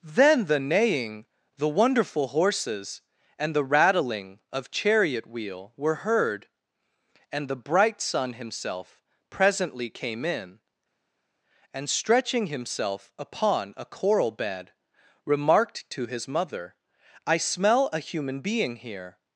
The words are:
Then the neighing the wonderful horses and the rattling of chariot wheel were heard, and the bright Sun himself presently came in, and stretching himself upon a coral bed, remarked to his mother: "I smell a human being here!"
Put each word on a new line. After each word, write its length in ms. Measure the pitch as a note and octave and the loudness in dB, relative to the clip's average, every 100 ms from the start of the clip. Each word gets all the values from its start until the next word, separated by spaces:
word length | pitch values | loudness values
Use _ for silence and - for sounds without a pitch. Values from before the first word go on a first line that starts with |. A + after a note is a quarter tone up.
Then 420 | D#3 D#3 C#4+ D4+ | -2 4 6 6
the 140 | E3+ D3 | 2 0
neighing 640 | C3+ E3+ A#3 D3 A2+ G#2+ - _ _ - | 2 2 2 0 -4 -10 -16 _ _ -4
the 100 | D3+ | -2
wonderful 640 | D3+ B3 B3 F#3+ D#3 C3 | 2 4 4 0 -2 0
horses 720 | C#3 F#3+ G3+ - G#2 G2 - _ _ _ - | 2 2 0 -6 -6 -8 -16 _ _ _ -8
and 180 | D#3 | -2
the 80 | D3+ | 0
rattling 760 | C3+ D3 F3 F#3 C3 G#2+ F#2+ G2 _ | 4 6 6 4 0 -2 -6 -18 _
of 200 | C3+ B2+ | -8 -6
chariot 560 | - G3+ A3 F3 A#2 A2+ | -2 2 4 4 0 -4
wheel 460 | A#2 G#2 F#2 G2+ - | -8 -6 -8 -12 -4
were 180 | D3+ | -2
heard, 520 | D3+ F#3+ A3+ B2+ G#2 - _ _ _ _ _ _ _ _ | -2 0 2 2 -2 -10 _ _ _ _ _ _ _ _
and 160 | C#3+ C#3 | -6 -4
the 80 | |
bright 460 | C3+ B2 F3 A3+ - | -6 0 2 2 0
Sun 320 | - D3+ B2+ | -4 -2 -2
himself 680 | A#2+ A#2 - A2 F#2 F#2 _ _ _ _ | -6 -10 -8 -8 -8 -10 _ _ _ _
presently 600 | - F#3+ F#3+ F3+ B2+ A#2+ | 2 4 4 -4 -4 -8
came 360 | - B2 A2+ | -6 -8 -4
in, 340 | D#3+ C#3 F#2 G2 _ _ _ _ _ _ _ _ _ _ _ | -4 -4 -8 -18 _ _ _ _ _ _ _ _ _ _ _
and 160 | C3+ C#3+ | -10 -4
stretching 580 | - - A#3+ B3+ B3 F#3+ | -4 2 2 2 -2 -2
himself 680 | C3+ A#2+ - G#2+ G2 - - | -6 -6 -4 -4 -4 -10 -14
upon 560 | D3 - G#3+ C#3+ G2+ G2+ | -14 -2 0 0 -4 -12
a 80 | |
coral 460 | A#2+ - F#3+ G#3+ A#2+ | -16 -4 0 2 0
bed, 420 | G#2+ A2 F#2+ F#2 _ _ _ _ _ | -2 -6 -6 -12 _ _ _ _ _
remarked 640 | - C#3+ D3 F3+ A3+ - - | -2 0 6 4 4 -6 -12
to 160 | - A#2 | -8 -6
his 200 | A#2+ - | -6 -4
mother: 480 | D3 F3 G2+ F2 _ _ _ _ - - | -4 -4 -8 -12 _ _ _ _ -10 -2
"I 100 | E3 | 0
smell 540 | - - G3+ B3 C4+ | 0 0 2 4 2
a 60 | D#3+ | -2
human 420 | - D#3+ C3+ C3+ | -6 -6 -4 -4
being 360 | F#3+ A#3 D3 A#2 | -4 -2 -2 -4
here!" 420 | A#2+ G2 F#2 _ _ | -10 -10 -10 _ _